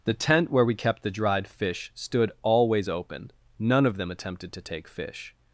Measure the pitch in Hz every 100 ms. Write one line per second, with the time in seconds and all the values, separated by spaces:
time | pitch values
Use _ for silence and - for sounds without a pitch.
0 | - 113 - 160 175 131 120 107 117 110
1 | 107 98 107 98 98 - 98 87 - -
2 | - 123 110 - 110 113 120 107 92 85
3 | 90 71 - _ _ - 110 131 135 98
4 | 90 90 98 92 90 95 - 80 - -
5 | 80 - - _ _